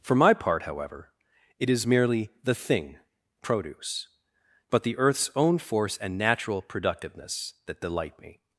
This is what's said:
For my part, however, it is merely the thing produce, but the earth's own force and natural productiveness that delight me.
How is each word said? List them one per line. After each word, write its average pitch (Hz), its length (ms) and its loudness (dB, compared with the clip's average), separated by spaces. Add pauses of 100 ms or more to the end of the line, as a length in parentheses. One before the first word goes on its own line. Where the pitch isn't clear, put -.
For - 140 0
my 165 180 8
part, 85 300 0
however, 73 480 -10 (480)
it 127 100 0
is 117 180 2
merely 120 440 4 (120)
the 127 120 2
thing 80 440 -2 (440)
produce, - 680 -4 (640)
but 120 140 2
the 113 140 -4
earth's 135 380 2
own 165 220 4
force 107 400 -2
and 95 200 -6
natural 110 440 0
productiveness - 920 -6 (120)
that 78 160 -12
delight 85 380 -6
me. 82 200 -20 (180)